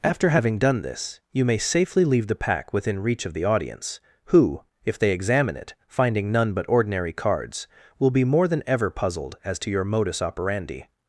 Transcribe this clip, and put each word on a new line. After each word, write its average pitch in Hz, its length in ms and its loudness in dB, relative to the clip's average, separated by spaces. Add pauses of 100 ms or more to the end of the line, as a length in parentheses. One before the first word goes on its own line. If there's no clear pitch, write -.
After 185 260 2
having 117 280 2
done 131 240 2
this, - 380 -10 (120)
you 131 140 0
may 117 120 2
safely 180 480 2
leave 123 220 2
the 110 80 0
pack - 380 -4
within 101 260 -2
reach 117 260 -4
of 87 80 -6
the 80 100 -4
audience, 95 560 -2 (260)
who, 101 360 4 (240)
if 110 120 -2
they 104 140 2
examine 98 440 0
it, - 180 -14 (140)
finding 107 440 0
none 113 220 2
but 92 140 -4
ordinary 104 440 0
cards, 78 560 -4 (300)
will 135 120 2
be 131 140 2
more 156 240 2
than 160 180 -2
ever 117 240 0
puzzled 80 540 -6
as 95 160 -6
to - 100 -6
your 98 140 0
modus 104 380 -2
operandi. 87 680 -6 (180)